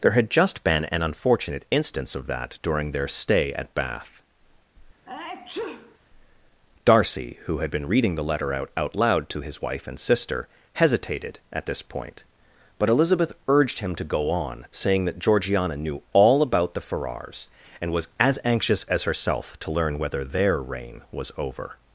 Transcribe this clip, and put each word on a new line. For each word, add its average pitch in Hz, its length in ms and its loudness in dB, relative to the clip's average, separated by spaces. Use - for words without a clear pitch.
There 110 100 6
had 110 200 2
just - 320 2
been 78 220 2
an 82 180 -2
unfortunate 80 640 0
instance 117 460 -2
of 65 120 -8
that 62 360 -8
during 76 280 -2
their 71 160 -2
stay 78 460 0
at - 220 -8
Bath. 60 440 -6
Darcy, 98 600 2
who 78 160 -2
had 78 100 -2
been 73 180 -4
reading 101 280 2
the 76 80 -2
letter 76 280 -2
out 67 240 -6
out 76 200 -2
loud 95 340 2
to 76 100 -6
his 71 220 -10
wife 67 260 -6
and 69 140 -12
sister, - 480 0
hesitated - 680 0
at - 160 -6
this - 160 -4
point, - 420 -10
but 104 120 2
Elizabeth 165 440 4
urged 139 300 4
him 92 160 -2
to 85 100 -4
go 78 240 0
on, 69 420 -2
saying 95 340 2
that 85 120 -2
Georgiana 92 580 2
knew 73 360 -4
all 117 300 8
about 95 320 2
the - 80 -4
Ferrars, - 680 -8
and 87 140 -2
was 85 160 0
as 131 240 4
anxious 117 460 2
as 87 140 2
herself 78 560 -2
to 80 120 -6
learn 78 260 0
whether 73 280 -4
their 87 360 0
reign 60 400 -10
was 67 260 -6
over. 69 400 -8